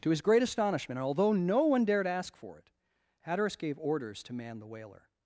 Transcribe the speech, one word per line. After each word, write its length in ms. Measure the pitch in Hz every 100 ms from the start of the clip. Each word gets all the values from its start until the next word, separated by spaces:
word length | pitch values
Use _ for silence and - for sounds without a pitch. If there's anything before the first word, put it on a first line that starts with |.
To 80 | 156
his 120 | 160
great 220 | 202 226
astonishment, 560 | 247 - 208 165 - 131
although 320 | 135 143 208
no 340 | 208 175 226
one 200 | 311 254
dared 220 | 214 202 185
ask 280 | 180 180
for 220 | - 101 82
it, 140 | _ _ _ _ _ _
Hatteras 360 | - 180 214
gave 220 | - 160 139
orders 460 | 151 156 113 101
to 100 | -
man 260 | 123 117 113
the 60 |
whaler. 440 | 107 110 110 90 _ _